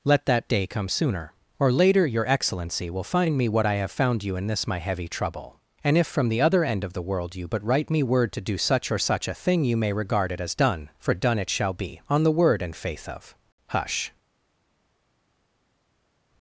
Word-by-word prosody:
"Let 145 0 +4
that 120 -3 +2
day 100 -6 +1
come 95 0 -5
sooner 100 - -1 0.3
or 135 -2 +4
later, 185 +6 +5
your 115 -3 -1
excellency 90 -10 -1
will 95 +2 -5
find 175 -5 +1
me 125 -2 +2
what 110 0 +2
I 105 - +1
have 100 -1 -3
found 125 -5 0
you 95 -2 -3
in 95 +2 -4
this 110 -3 -1
my 90 - -3
heavy 90 0 -4
trouble; - - -6 0.2
and 145 +1 +4
if 170 -2 +4
from 130 -6 0
the 115 +3 0
other 165 +3 +5
end 110 -10 -2
of 95 -3 -6
the 90 -2 -5
world 90 -1 -4
you 90 -2 -8
but 105 +4 -4
write 135 +8 +1
me 155 -1 +2
word 125 -4 +2
to - - -6
do 100 0 -4
such - - +1
or - - +1
such - - 0
a - - -4
thing, 180 -3 +1
you 120 -3 +1
may 105 -2 0
regard 100 -2 -1
it 90 - -5
as 85 -2 -4
done, 75 -1 +1
for - - 0
done 115 +4 +1
it 95 - -4
shall 95 -2 0
be, 90 -3 -8
on 150 +2 +3
the 155 0 +4
word 160 - +4
and 85 -3 -6
faith - - -7
of," - - -13 0.3
"Hush!" - - -2
110 Hz, 225 wpm, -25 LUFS, 95-135 Hz, 0.3 s, later